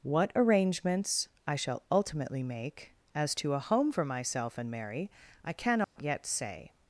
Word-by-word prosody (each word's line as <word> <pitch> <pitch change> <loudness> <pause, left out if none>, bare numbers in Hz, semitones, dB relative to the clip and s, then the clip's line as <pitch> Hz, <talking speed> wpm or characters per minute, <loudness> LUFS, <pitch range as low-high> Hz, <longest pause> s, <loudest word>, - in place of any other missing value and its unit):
What 165 +8 +2
arrangements 195 -4 +4 0.2
I 150 - 0
shall 130 -3 -3
ultimately 155 -8 +1
make 125 +2 -8 0.2
as 150 -1 +1
to 145 -2 0
a 140 - +1
home 245 - +3
for 220 - +1
myself 125 -2 -3
and 120 -1 -5
Mary, 115 - -6 0.3
I 165 - -6
cannot 230 - 0
yet 145 -1 -2
say. - - -3
150 Hz, 155 wpm, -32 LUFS, 130-195 Hz, 0.3 s, arrangements